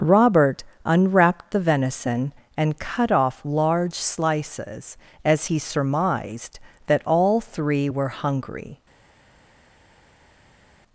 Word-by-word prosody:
Robert 180 - +5 0.2
unwrapped 180 +1 +3
the 205 - +1
venison 130 -5 -1 0.2
and 155 -1 -1
cut 240 -2 -2
off 130 -5 +1
large 160 +4 0
slices 155 -2 -4 0.3
as 155 0 +2
he 160 - -1
surmised 145 - -3 0.3
that 150 -1 +2
all 185 +7 +3
three 145 -8 -3
were 140 -1 -2
hungry. 135 +1 -7
155 Hz, 95 wpm, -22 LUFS, 140-175 Hz, 0.3 s, Robert